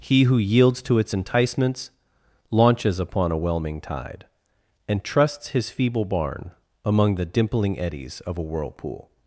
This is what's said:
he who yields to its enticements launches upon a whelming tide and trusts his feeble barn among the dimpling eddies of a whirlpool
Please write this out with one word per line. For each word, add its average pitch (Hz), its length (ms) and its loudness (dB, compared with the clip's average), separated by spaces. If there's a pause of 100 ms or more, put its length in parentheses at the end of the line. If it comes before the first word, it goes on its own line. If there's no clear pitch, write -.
he 135 200 4
who 127 160 4
yields 123 420 4
to 120 160 2
its 110 160 0
enticements 123 800 -2 (600)
launches 113 480 4
upon 87 320 -2
a 82 40 0
whelming 80 440 -2
tide - 460 -10 (600)
and 101 140 -2
trusts - 460 0
his - 220 -2
feeble 120 340 -2
barn 87 480 -4 (320)
among 104 320 2
the 87 100 -2
dimpling 107 540 0
eddies 73 400 -8
of 87 180 -6
a 85 40 -6
whirlpool 73 680 -8 (160)